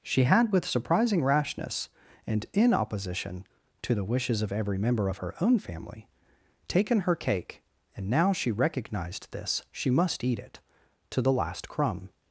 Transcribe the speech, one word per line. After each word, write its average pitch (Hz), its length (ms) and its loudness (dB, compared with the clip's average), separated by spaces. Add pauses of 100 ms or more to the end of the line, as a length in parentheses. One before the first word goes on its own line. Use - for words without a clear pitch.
She - 200 2
had, 214 280 4
with 185 140 2
surprising 190 580 2
rashness, - 640 -2 (360)
and 113 280 0
in 233 200 4
opposition 95 720 -4 (380)
to 120 120 0
the 104 80 0
wishes 113 380 0
of 101 100 -2
every 104 260 0
member 107 320 2
of 95 100 -2
her 87 240 -6
own 226 180 4
family, - 480 -10 (600)
taken 208 340 2
her 170 140 0
cake, - 460 -4 (340)
and 98 140 -4
now 170 240 4
she 127 180 -2
recognized 101 800 -2
this - 400 -6
she - 180 -4
must 160 340 0
eat 123 160 0
it, - 200 -16 (500)
to - 120 0
the 127 100 4
last 90 380 -2
crumb. 95 400 -2 (220)